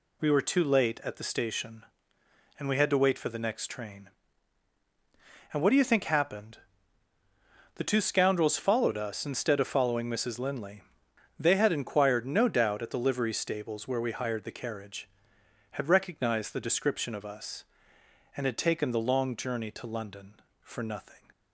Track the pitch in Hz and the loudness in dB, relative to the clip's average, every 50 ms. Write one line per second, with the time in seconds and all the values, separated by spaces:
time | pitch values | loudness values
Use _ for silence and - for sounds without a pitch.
0 | _ _ _ _ 156 151 147 143 147 - - 185 165 143 139 135 127 113 113 - | _ _ _ _ 0 2 2 2 2 2 0 2 2 4 4 4 4 4 -2 -4
1 | - 127 - - 120 - - - 120 113 107 - - 113 113 110 - _ _ _ | -8 -8 -8 -6 -10 -6 -4 -2 -2 -2 -4 -6 -8 -10 -14 -18 -20 _ _ _
2 | _ _ _ _ _ _ _ _ _ _ _ - 147 139 135 135 147 147 147 135 | _ _ _ _ _ _ _ _ _ _ _ -8 -4 -2 2 2 4 4 6 6
3 | 135 135 131 - - 120 110 113 113 113 110 - - - - - 117 107 101 101 | 6 4 4 2 -4 -6 -4 -2 -4 -4 -4 -6 -10 -10 -8 -10 -10 -10 -12 -16
4 | 98 95 _ _ _ _ _ _ _ _ _ _ _ _ _ _ _ _ _ _ | -20 -20 _ _ _ _ _ _ _ _ _ _ _ _ _ _ _ _ _ _
5 | _ _ _ _ _ - - - - _ - 147 147 202 254 277 262 - 233 202 | _ _ _ _ _ -20 -20 -20 -18 _ -4 2 2 4 4 4 4 4 2 0
6 | - - 156 151 151 - 107 104 104 110 - - - _ _ _ _ _ _ _ | 2 0 0 0 0 -2 -6 -12 -12 -14 -20 -20 -20 _ _ _ _ _ _ _
7 | _ _ _ _ _ _ _ _ _ _ _ - - _ _ - 160 - 214 214 | _ _ _ _ _ _ _ _ _ _ _ -20 -20 _ _ -8 -4 0 0 2
8 | 190 - - 190 180 190 190 175 165 151 - - - 190 208 262 247 143 104 104 | 0 2 2 4 4 4 4 4 2 2 2 2 2 2 4 4 2 0 0 -2
9 | 104 104 98 - - 143 135 - - - 147 135 127 - - 139 127 123 120 120 | -6 -6 -6 -8 -8 -6 -6 -2 2 2 2 2 2 0 2 2 2 2 0 -2
10 | 117 120 117 110 - 123 110 113 127 139 143 123 104 98 104 107 - _ _ _ | -2 -2 -4 -4 -4 -6 -6 -4 -4 -4 -4 -6 -8 -10 -14 -16 -20 _ _ _
11 | _ _ _ _ _ _ _ - 135 165 190 185 220 208 170 147 131 - - 147 | _ _ _ _ _ _ _ 0 4 4 4 6 4 4 2 0 -2 0 4 4
12 | 143 135 127 120 117 131 147 196 247 220 135 127 117 107 104 104 120 - - 123 | 6 6 4 2 0 0 2 2 2 4 4 2 2 2 2 -2 -4 -4 -4 0
13 | 120 135 123 123 120 113 107 - - - 110 107 104 117 107 107 - - 127 120 | 2 2 2 2 0 -2 -2 -4 -4 -6 -6 -6 -6 -8 -8 -8 -6 -4 -4 -2
14 | 117 120 110 - 127 113 113 107 98 117 - - - 120 110 98 98 101 - - | -2 -2 -4 -2 -2 -2 -2 -4 -6 -8 -10 -8 -8 -8 -8 -8 -12 -12 -14 -14
15 | - _ _ _ _ _ _ _ _ _ _ _ _ _ - - 139 143 180 190 | -14 _ _ _ _ _ _ _ _ _ _ _ _ _ -8 -8 2 4 4 4
16 | 185 - 165 _ 131 117 113 110 107 - - 135 104 117 - - - 147 131 - | 4 0 -6 _ 0 0 0 0 -4 -4 -6 -6 -2 -2 -4 0 0 -2 -2 -2
17 | - 127 110 104 98 104 104 107 - - - - - _ _ _ _ _ _ _ | -8 -6 -8 -8 -8 -10 -12 -12 -12 -12 -14 -14 -16 _ _ _ _ _ _ _
18 | _ _ _ _ _ _ _ - 139 135 120 - - 170 165 - 147 131 117 113 | _ _ _ _ _ _ _ -2 -2 -2 -2 0 0 0 0 2 -2 0 0 0
19 | 113 120 131 135 135 131 120 - - 131 123 117 113 107 - - - 113 110 113 | 2 2 2 2 0 -2 -4 -6 -4 -4 -4 -4 -6 -8 -10 -10 -10 -6 -6 -6
20 | 110 104 92 101 98 98 104 - _ _ _ _ _ - - - 117 110 107 98 | -6 -8 -10 -14 -16 -18 -20 -20 _ _ _ _ _ -12 -8 -6 -4 -4 -6 -8
21 | - - - - _ _ _ _ _ _ | -10 -16 -20 -20 _ _ _ _ _ _